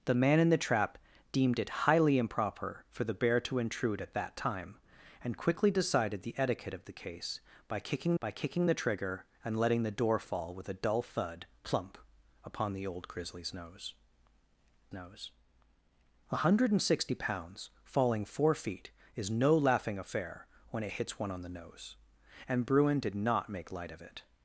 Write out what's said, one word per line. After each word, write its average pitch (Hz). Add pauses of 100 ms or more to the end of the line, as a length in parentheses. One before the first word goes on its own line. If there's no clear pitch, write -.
The 127
man 135
in 165
the 165
trap 107 (340)
deemed 131
it -
highly 151
improper 101
for -
the 110
bear 120
to 127
intrude 110
at -
that 92
time, 98 (460)
and 120
quickly 175
decided 113
the 117
etiquette 127
of 92
the 101
case - (280)
by 107
kicking 170
by 107
kicking 175
the 170
trigger 98 (200)
and 110
letting 117
the 110
door 110
fall 87
with 92
a 95
dull 110
thud 87 (180)
plump 95 (460)
upon 104
the 95
old 90
grizzly's 87
nose 87 (960)
nose. 92 (1000)
A 123
hundred 214
and 208
sixty -
pounds 92 (120)
falling 120
four 151
feet - (260)
is 98
no 131
laughing 123
affair 90 (240)
when 110
it 98
hits -
one 104
on 90
the 87
nose, - (520)
and 123
bruin 143
did 104
not 107
make 92
light 87
of 80
it. - (220)